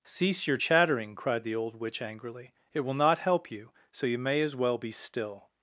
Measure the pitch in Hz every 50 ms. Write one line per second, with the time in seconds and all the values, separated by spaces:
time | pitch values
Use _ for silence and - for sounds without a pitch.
0 | _ - - - 180 190 185 - - - 139 127 - - 160 165 175 160 143 117
1 | 110 104 107 - - 139 120 117 113 113 110 113 113 117 113 113 113 113 - -
2 | 123 107 110 110 - 120 117 123 123 - _ _ _ _ _ 151 135 131 135 139
3 | 147 156 165 - - 185 180 165 - - 113 104 107 - _ _ _ _ - -
4 | 143 123 120 120 127 135 143 151 156 151 117 123 127 123 123 117 120 113 110 -
5 | - - - 123 110 107 101 98 - _ _ _